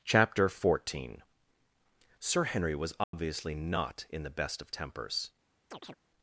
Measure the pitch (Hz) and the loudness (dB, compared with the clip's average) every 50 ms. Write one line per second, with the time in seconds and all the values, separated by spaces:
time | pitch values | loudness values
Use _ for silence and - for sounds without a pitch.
0 | _ - - 110 110 - - - 98 95 - - - 92 78 - - - - 71 | _ 6 8 8 8 8 6 2 2 2 2 4 4 4 4 4 0 -6 -6 -6
1 | 64 58 55 - - _ _ _ _ _ _ _ _ _ _ _ _ _ _ _ | -8 -8 -12 -14 -18 _ _ _ _ _ _ _ _ _ _ _ _ _ _ _
2 | - _ _ _ - - - 180 170 - - 107 87 80 76 71 73 - - - | -20 _ _ _ -4 0 2 2 2 2 0 0 2 2 2 0 -2 -4 -2 -4
3 | 104 _ - 82 82 80 78 - - 80 76 76 78 82 87 78 76 65 - - | -4 _ -2 -4 -4 -2 -4 -4 -4 -4 -4 -2 -2 0 0 0 -2 -2 -6 -12
4 | - _ - 80 76 71 69 - 73 69 - - - - - - 80 69 - - | -12 _ -8 -8 -8 -6 -4 -4 -4 -4 -4 -10 -10 -12 -8 -8 -8 -8 -8 -10
5 | 55 50 - - - - _ _ _ _ _ _ _ _ 320 311 - - - _ | -8 -6 -6 -6 -6 -8 _ _ _ _ _ _ _ _ -16 -16 -14 -16 -18 _
6 | _ _ _ _ | _ _ _ _